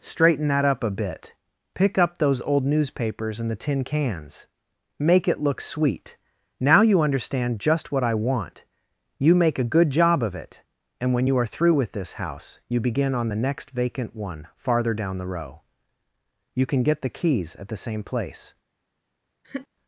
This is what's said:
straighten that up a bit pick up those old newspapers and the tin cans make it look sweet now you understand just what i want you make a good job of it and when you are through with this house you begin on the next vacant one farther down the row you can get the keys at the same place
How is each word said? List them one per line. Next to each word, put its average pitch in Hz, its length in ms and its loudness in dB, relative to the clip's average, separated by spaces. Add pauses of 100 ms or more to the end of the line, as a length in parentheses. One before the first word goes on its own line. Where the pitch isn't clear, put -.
straighten 151 440 2
that 139 180 2
up 139 180 0
a 107 80 0
bit 98 440 -6 (400)
pick 196 240 0
up 175 180 2
those 139 240 2
old 143 240 0
newspapers 113 760 -2
and 117 120 -2
the 110 100 -4
tin 139 220 -2
cans 110 640 -4 (500)
make 175 300 4
it 160 140 0
look 143 200 -2
sweet - 560 -2 (420)
now 147 220 6
you 214 200 4
understand 127 580 0
just 156 320 0
what 135 120 0
i 117 120 2
want 110 500 -4 (540)
you 156 160 6
make 165 240 2
a 131 40 0
good 156 280 4
job 165 320 4
of 98 100 -2
it - 300 -12 (360)
and 127 140 0
when 123 140 2
you 131 120 2
are 120 100 2
through 170 280 2
with 131 180 0
this 95 220 -6
house 76 540 -8
you 120 120 0
begin 131 340 0
on 117 160 -2
the 107 60 -2
next 127 360 -4
vacant 123 440 -4
one 87 400 -8
farther 117 380 0
down 98 240 -4
the 92 100 -6
row 78 340 -8 (920)
you 131 140 0
can 131 160 0
get 147 180 0
the 131 80 -4
keys 120 460 -2
at - 140 -14
the 107 80 -6
same 107 260 -6
place - 500 -8 (1300)